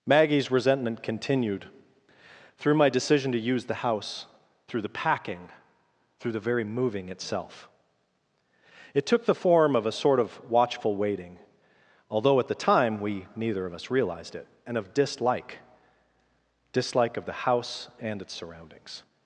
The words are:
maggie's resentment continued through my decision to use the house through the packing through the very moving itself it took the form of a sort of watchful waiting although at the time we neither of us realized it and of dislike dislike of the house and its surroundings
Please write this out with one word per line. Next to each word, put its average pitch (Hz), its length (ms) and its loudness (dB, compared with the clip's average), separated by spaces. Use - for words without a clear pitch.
maggie's 147 440 6
resentment 127 540 2
continued 113 640 -2
through 147 160 2
my 151 160 6
decision 131 420 2
to 120 60 0
use 113 280 0
the - 100 -4
house - 500 -4
through 117 140 -4
the 104 80 -6
packing 92 600 -4
through 120 120 -4
the 110 80 -4
very 117 240 -2
moving 107 460 -4
itself - 600 -8
it 139 100 2
took 233 200 0
the 196 100 4
form 160 400 4
of 110 100 2
a 110 60 0
sort 135 280 2
of - 300 -4
watchful 117 460 0
waiting 95 420 -4
although 123 300 4
at 117 80 0
the 107 80 -2
time 123 440 2
we 101 360 -4
neither 107 320 -2
of 87 60 -8
us 85 180 -12
realized 90 420 -2
it 85 140 -14
and 120 100 -8
of 101 180 -6
dislike 123 680 -2
dislike 123 440 0
of 92 80 -10
the - 80 -8
house - 560 -4
and 107 220 -8
its 90 120 -14
surroundings 82 720 -16